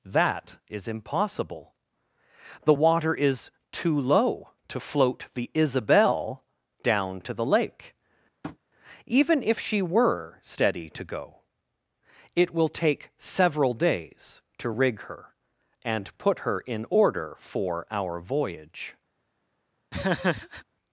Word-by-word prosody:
"That - - 0
is 105 -3 -9
impossible. 110 -1 -4 0.9
The 155 - +7
water 160 +2 +4
is 140 -4 0 0.2
too 155 -4 0
low 140 +2 +2 0.2
to - - -5
float 135 -3 0
the 120 -1 -5
Isabel 135 -7 +3 0.4
down 95 -3 +1
to - - -6
the - - -2
lake, - - 0 1.1
even 285 +3 +4
if 225 0 +1
she 210 -3 0
were 165 - +1
steady 80 -2 -1
to - - -10
go. - - -10 0.9
It 175 -1 +3
will 165 -1 +3
take 150 -3 -1
several 150 -9 +2
days 115 - -2 0.2
to 120 - -4
rig 120 -1 +1
her, - - -14 0.5
and 110 -3 -4
put 200 -2 +1
her - - -2
in 115 -2 -6
order 215 -1 +3
for 85 -3 -4
our 90 -5 -3
voyage." 85 - -5
135 Hz, 110 wpm, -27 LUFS, 105-165 Hz, 1.1 s, The